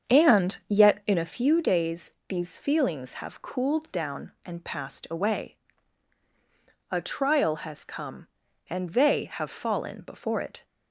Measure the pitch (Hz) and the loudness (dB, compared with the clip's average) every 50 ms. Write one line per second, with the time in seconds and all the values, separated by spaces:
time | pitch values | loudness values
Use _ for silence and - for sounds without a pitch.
0 | _ - 233 285 330 320 226 196 180 185 - - _ _ 208 196 208 208 202 202 | _ 6 6 6 8 8 6 6 4 0 -4 -6 _ _ 6 8 8 8 6 4
1 | _ - 202 170 165 - - - 240 277 320 339 330 226 190 170 165 165 165 170 | _ 0 0 0 0 -4 -4 -2 2 2 2 4 4 2 2 2 2 0 -4 -6
2 | - - _ _ _ _ 190 175 175 - - - - 277 294 320 285 190 160 139 | -8 -12 _ _ _ _ -4 -2 -2 -2 -4 -4 -2 0 2 2 2 0 -2 -4
3 | 127 - - - - - - - - - - 254 254 277 302 320 302 - - 180 | -8 -10 -10 -8 -10 -10 -12 -12 -14 -8 -4 -2 0 0 0 0 -2 -4 -6 -4
4 | 156 143 139 139 135 - _ _ _ - 170 170 170 - - 156 135 139 - - | -4 -4 -6 -8 -10 -12 _ _ _ -10 -10 -10 -10 -8 -8 -8 -8 -8 -10 -12
5 | - - 165 160 185 220 214 139 87 - _ _ _ _ _ _ _ _ _ _ | -8 -8 -4 -2 0 0 0 -2 -6 -10 _ _ _ _ _ _ _ _ _ _
6 | _ _ _ _ _ _ _ _ _ _ _ _ _ _ _ _ _ _ 185 175 | _ _ _ _ _ _ _ _ _ _ _ _ _ _ _ _ _ _ -4 -4
7 | 170 - - - 277 269 311 302 214 160 151 147 - 165 151 - - - - - | -2 -4 -2 -2 0 2 2 2 2 2 0 -2 -6 -10 -8 -8 -8 -8 -8 -8
8 | 151 135 - - - _ _ _ _ _ _ _ _ _ 165 185 185 165 175 240 | -8 -8 -10 -12 -16 _ _ _ _ _ _ _ _ _ -4 -4 -4 -2 2 2
9 | 285 285 180 143 - 170 - - 160 143 - - - 233 214 160 - - - - | 4 4 2 0 -2 -8 -6 -8 -8 -8 -8 -6 -4 -2 -2 -2 -4 -6 -10 -12
10 | - - - - - 220 226 185 - - - - _ _ _ _ _ _ | -12 -14 -16 -6 -4 -2 -2 -2 -4 -6 -10 -16 _ _ _ _ _ _